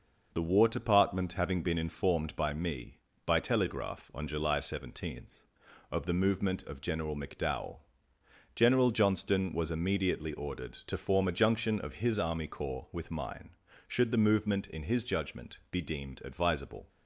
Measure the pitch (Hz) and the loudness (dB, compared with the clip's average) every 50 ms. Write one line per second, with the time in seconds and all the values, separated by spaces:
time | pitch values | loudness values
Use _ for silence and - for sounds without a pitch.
0 | _ _ _ _ _ _ _ 85 82 82 92 101 113 113 - 123 - 113 104 101 | _ _ _ _ _ _ _ -2 0 4 6 6 6 6 4 -2 2 6 6 6
1 | 98 - - 92 92 87 - - 90 82 92 90 80 90 85 82 80 82 - - | 6 6 2 -2 -2 -2 0 -2 0 0 0 0 0 0 0 0 0 -4 -4 0
2 | - 92 87 80 78 76 - - 78 73 73 76 87 87 73 64 58 55 - _ | 2 2 2 2 0 -4 -2 -2 -2 -2 0 -2 -2 -2 -2 -4 -8 -12 -16 _
3 | _ _ _ _ _ - 82 82 - - 123 110 95 - - 67 55 50 - - | _ _ _ _ _ 0 2 2 2 0 2 2 2 0 -2 -4 -6 -6 -8 -10
4 | - - - 65 78 73 76 76 76 76 73 73 73 - 78 76 69 64 - - | -14 -12 -6 -6 -4 -4 -2 -2 0 0 0 0 0 -4 -6 -6 -8 -10 -10 -8
5 | - 85 64 60 57 - - - _ _ _ _ _ - - - _ _ - 82 | -8 -6 -8 -8 -14 -18 -20 -20 _ _ _ _ _ -20 -20 -20 _ _ -6 -4
6 | 73 87 87 87 95 98 98 90 101 95 92 87 - - 71 69 - 87 80 80 | -2 0 0 2 4 2 2 2 0 -2 -2 -2 -6 -10 -10 -6 -4 -4 -2 -2
7 | 80 78 76 73 71 69 - - 85 78 69 57 50 50 50 - - _ _ _ | -2 -4 -4 -4 -6 -8 -6 -2 -2 0 0 -2 -4 -8 -10 -14 -18 _ _ _
8 | _ _ _ _ _ _ - - _ _ _ - 117 120 131 131 127 123 113 - | _ _ _ _ _ _ -20 -20 _ _ _ 2 4 4 4 4 2 2 4 4
9 | 107 98 95 - - - 98 92 92 92 - 80 82 78 82 82 85 92 98 95 | 4 4 2 0 0 2 2 2 2 0 0 -2 -2 0 0 0 0 0 2 2
10 | 95 92 80 - 76 80 73 - 73 71 65 65 62 60 - - - - - 90 | 2 2 2 0 -2 -6 -4 -4 -4 -6 -4 -6 -8 -10 -10 -12 -8 -6 -6 -6
11 | - - 95 95 95 90 87 - 110 110 117 107 - 113 107 101 - 76 - - | 0 2 2 4 4 2 2 4 4 4 4 2 0 -2 -2 -2 -4 -6 -6 -2
12 | 104 120 113 101 87 82 82 80 78 76 - - 78 67 65 64 - - - 85 | 0 0 2 2 0 0 -2 -2 -4 -6 -6 -6 -4 -4 -4 -6 -8 -8 -8 -8
13 | 82 - 82 78 67 52 - - - - - _ _ _ - - _ _ - - | -6 -4 -4 -4 -4 -6 -8 -12 -14 -18 -20 _ _ _ -20 -20 _ _ 0 0
14 | 123 113 120 110 107 107 107 107 104 104 101 98 98 - - 80 76 82 117 123 | 2 4 4 4 6 6 6 4 4 2 0 0 -2 -6 -8 -8 -2 0 -2 -2
15 | - - 95 82 73 - - - 60 - - - - _ - 90 78 76 78 71 | 0 0 -2 -2 -2 -4 -8 -12 -12 -14 -16 -20 -12 _ -4 -4 -2 -2 -6 -6
16 | 69 67 67 - - 67 65 - 87 87 82 69 67 58 55 50 50 _ _ _ | -6 -8 -10 -10 -12 -12 -4 0 2 2 2 0 -4 -8 -10 -14 -14 _ _ _
17 | _ | _